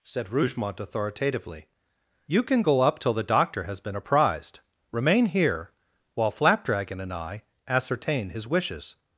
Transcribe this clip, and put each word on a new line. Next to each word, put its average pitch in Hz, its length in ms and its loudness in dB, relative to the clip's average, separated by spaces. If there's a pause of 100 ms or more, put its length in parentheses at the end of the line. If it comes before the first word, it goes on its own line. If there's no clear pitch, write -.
said 107 280 -6
Rougemont 117 480 -2
authoritatively. 104 880 -4 (600)
"You 190 160 2
can 247 200 2
go 143 200 4
up 135 180 4
till 123 140 0
the 110 100 -2
doctor 110 420 2
has 95 160 -8
been 98 140 -10
apprised. 101 680 0 (300)
Remain 160 360 2
here, 135 440 0 (440)
while 110 160 2
Flapdragon 107 720 0
and 92 120 -8
I 85 300 -8 (240)
ascertain 127 640 -2
his 110 180 -8
wishes." 127 480 -4 (240)